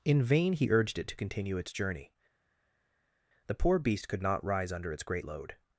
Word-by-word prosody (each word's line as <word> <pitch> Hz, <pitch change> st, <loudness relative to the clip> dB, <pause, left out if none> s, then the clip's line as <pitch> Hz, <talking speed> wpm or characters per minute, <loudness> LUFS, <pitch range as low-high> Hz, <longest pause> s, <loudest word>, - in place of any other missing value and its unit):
In 145 Hz, -2 st, +5 dB
vain 155 Hz, +9 st, +4 dB
he 135 Hz, -9 st, +1 dB
urged 110 Hz, 0 st, +4 dB
it -, -, -5 dB
to -, -, -7 dB
continue 100 Hz, -2 st, -4 dB
its 90 Hz, -, -6 dB
journey. 95 Hz, -9 st, -4 dB, 1.4 s
The 100 Hz, -, -3 dB
poor 180 Hz, +6 st, +3 dB
beast 110 Hz, -9 st, -1 dB
could 105 Hz, -2 st, -4 dB
not 95 Hz, 0 st, 0 dB
rise 95 Hz, -2 st, -1 dB
under 85 Hz, -2 st, -5 dB
its 75 Hz, -, -6 dB
great -, -, -4 dB
load. -, -, -10 dB
105 Hz, 195 wpm, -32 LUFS, 95-130 Hz, 1.4 s, In